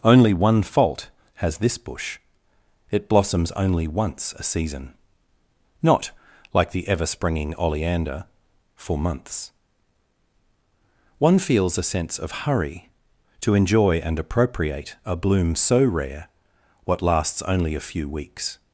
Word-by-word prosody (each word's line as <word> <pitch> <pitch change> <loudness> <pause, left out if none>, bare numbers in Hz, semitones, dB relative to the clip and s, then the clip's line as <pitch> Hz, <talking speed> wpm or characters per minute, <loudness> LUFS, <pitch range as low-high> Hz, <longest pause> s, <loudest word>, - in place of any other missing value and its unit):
Only 115 -2 +9
one 105 +4 +4
fault 85 - +1 0.3
has - - -3
this - - +1
bush: - - -8 0.7
it 105 - -2
blossoms 100 -5 +3
only 95 -4 0
once 75 - -3
a - - -11
season; 70 -6 -4 0.9
not, - - +4 0.4
like - - +3
the 90 +1 -5
ever 90 -5 0
springing 80 -2 -2
oleander, 85 0 -2 0.5
for - - -5
months. 80 -2 -5 1.7
One 165 +6 +6
feels 100 - +2
a 90 - -1
sense 85 -1 -2
of - - -7
hurry - - -2 0.5
to 105 - +2
enjoy 100 -2 +5
and 80 -1 -4
appropriate 80 - -2
a 90 - -4
bloom 90 -2 +2
so 125 +9 +4
rare, 75 - -2 0.6
what - - -1
lasts 80 -3 +1
only 90 -4 -1
a 75 - -7
few 75 -3 -6
weeks. 75 -1 -7
85 Hz, 130 wpm, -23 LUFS, 80-100 Hz, 1.7 s, Only